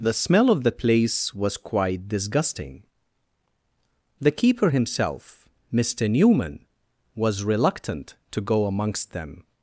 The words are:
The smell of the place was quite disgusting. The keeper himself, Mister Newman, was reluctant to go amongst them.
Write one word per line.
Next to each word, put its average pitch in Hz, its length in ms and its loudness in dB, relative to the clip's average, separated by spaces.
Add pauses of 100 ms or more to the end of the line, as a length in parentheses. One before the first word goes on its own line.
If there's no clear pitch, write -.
The 110 120 0
smell 220 360 4
of 160 140 2
the 120 80 4
place 113 640 0
was 101 220 -4
quite 95 500 -4
disgusting. 101 760 -4 (1400)
The 139 120 4
keeper 240 400 2
himself, 117 800 -4 (240)
Mister 117 340 0
Newman, 117 540 2 (560)
was 107 260 -2
reluctant 104 720 -2 (160)
to 110 100 -4
go 107 260 0
amongst 101 440 -4
them. 80 320 -12 (200)